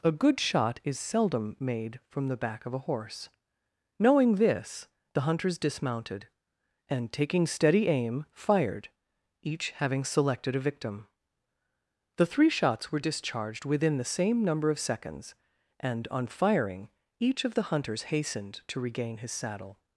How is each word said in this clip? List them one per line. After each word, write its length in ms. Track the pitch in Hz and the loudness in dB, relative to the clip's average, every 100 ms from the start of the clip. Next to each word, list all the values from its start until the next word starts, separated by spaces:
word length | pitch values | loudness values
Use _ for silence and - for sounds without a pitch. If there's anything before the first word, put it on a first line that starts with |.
A 80 | 165 | 2
good 280 | 151 277 277 | 4 4 4
shot 400 | - 160 113 - | 2 2 2 0
is 160 | 147 127 | -6 -6
seldom 560 | - 226 214 127 107 - | -2 2 2 0 -4 -4
made 400 | 131 117 113 123 _ | -4 -2 -6 -10 _
from 160 | 143 | -4
the 120 | 135 127 | -2 -2
back 280 | 120 107 | -4 -6
of 80 | 123 | -8
a 120 | 127 | -6
horse. 440 | 135 123 107 - - _ _ _ _ _ _ _ | -4 -4 -6 -14 -16 _ _ _ _ _ _ _
Knowing 360 | 226 285 247 | 4 6 6
this, 520 | 196 220 104 - - - _ _ | 6 4 2 -4 -14 -16 _ _
the 140 | - 135 | -2 0
hunters 320 | 165 185 170 | 0 -2 0
dismounted; 720 | 151 - 135 117 110 98 - _ _ _ _ _ _ | -2 -2 -4 -4 -6 -10 -10 _ _ _ _ _ _
and, 220 | 131 117 | -4 -4
taking 340 | - 147 180 | -2 0 2
steady 440 | 165 - 151 190 202 | 2 4 4 6 4
aim, 400 | 143 117 123 - | 2 0 -4 -8
fired, 580 | - - 202 117 101 - _ _ _ _ _ | -6 2 4 4 -4 -12 _ _ _ _ _
each 300 | 156 160 - | -6 -4 -6
having 320 | - 139 135 | -2 0 0
selected 520 | 135 - 143 123 135 131 | 2 2 2 0 -2 0
a 80 | |
victim. 440 | 139 139 113 101 95 _ _ _ _ _ _ _ _ _ _ - | -2 -4 -8 -8 -14 _ _ _ _ _ _ _ _ _ _ 0
The 100 | 170 | 2
three 220 | - 311 | 6 4
shots 420 | - 151 113 - | 6 2 0 -4
were 80 | 151 | -2
discharged 680 | 160 - - 120 107 110 139 | -2 -4 -6 -6 -6 -6 -2
within 320 | 147 160 143 | 2 2 0
the 80 | 120 | -2
same 380 | - 185 233 | 0 2 2
number 260 | 196 156 151 | 2 2 0
of 80 | 147 | 0
seconds; 560 | - 113 - 73 - - _ _ _ _ | -2 -4 -6 -12 -14 -20 _ _ _ _
and, 280 | 131 113 113 | -4 -4 -4
on 180 | 127 123 | -4 -6
firing, 600 | - 196 202 104 92 98 _ _ _ | 0 2 2 0 -6 -14 _ _ _
each 240 | 240 262 | -2 0
of 120 | 254 226 | -2 -2
the 180 | 208 | 0
hunters 400 | 151 135 107 - | -2 -2 -6 -2
hastened 480 | 151 151 110 101 - - | -2 -2 -6 -10 -14 -10
to 120 | 135 | -6
regain 380 | 123 117 117 110 | -4 -4 -6 -6
his 140 | 117 | -10
saddle. 480 | - 117 101 98 98 _ | -6 -6 -8 -10 -16 _